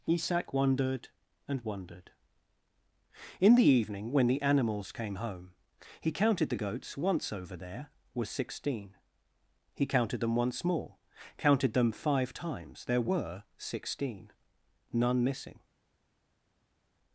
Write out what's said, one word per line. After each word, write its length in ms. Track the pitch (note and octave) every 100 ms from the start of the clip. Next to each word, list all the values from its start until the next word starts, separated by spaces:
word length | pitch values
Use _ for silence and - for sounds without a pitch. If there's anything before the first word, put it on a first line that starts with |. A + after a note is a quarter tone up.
| -
Isak 460 | E3+ - F3 -
wondered 560 | C3+ C3+ C3 C3 C3 - _ _ _ -
and 160 | C3+
wondered. 480 | G#2+ G2 F2+ F2+ - _ _ _ _ _ _ _ _ _ _ - - -
In 160 | G3
the 100 | A#3+
evening 460 | F3 B2+ G#2+ G2+ A2
when 160 | C#3 B2
the 140 | C3+
animals 500 | C#3 C#3+ A#2 G#2 -
came 240 | - A2
home, 360 | F#2+ A2+ F#2 F2+ _ _ _ - -
he 120 | D3+
counted 380 | - A3 G3+ C#3+
the 60 |
goats 440 | - G2+ A2 - -
once 360 | F3 E3+ -
over 220 | G2+ F2 F2+
there 340 | F2+ G2+ D3 _ _
were 120 | B2 A2+
sixteen. 720 | - B2 - D3 A#2 G2 _ _ _ _ _ _ _ _ -
He 100 | C3+
counted 340 | B2+ A2+ A2+
them 160 | A2+ A#2
once 280 | B2 -
more, 320 | F3 E3 E2 - _ - - -
counted 360 | D3 C#3 B2+
them 180 | B2 A#2
five 420 | A2 D3+ C#3 B2+
times. 520 | - E3 G#2 D2+ - -
There 160 | B2
were 420 | A#2 F3+ E2+ F#2+ - _
sixteen. 760 | - A#2 - - C#3 G2+ G#2 _ _ _ _ _ _
None 300 | A#2 B2 B2+
missing. 360 | B2 C#3 - - _ _ _ _ _ _ _ _ _ _ _ _ _ _ _